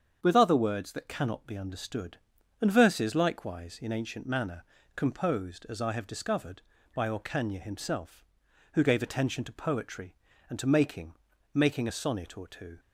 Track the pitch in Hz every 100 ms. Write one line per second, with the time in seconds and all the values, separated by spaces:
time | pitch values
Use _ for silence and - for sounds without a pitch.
0 | _ _ 180 233 202 143 110 104 98 -
1 | - - 131 110 - 101 95 95 - 123
2 | 90 - _ _ _ _ 214 208 226 -
3 | 110 156 170 - 110 87 85 - 113 113
4 | 113 110 - 127 101 87 - _ _ -
5 | 139 - 185 120 92 87 - 110 113 110
6 | 101 - - 208 85 92 _ _ _ -
7 | 110 110 - 151 113 98 107 98 - 135
8 | 82 - _ _ _ _ _ - 143 120
9 | 120 - 135 - 117 - - 127 - -
10 | 90 _ _ _ _ 117 131 151 147 -
11 | 80 - _ _ _ 143 147 135 117 -
12 | 151 117 104 - 90 - 90 85 _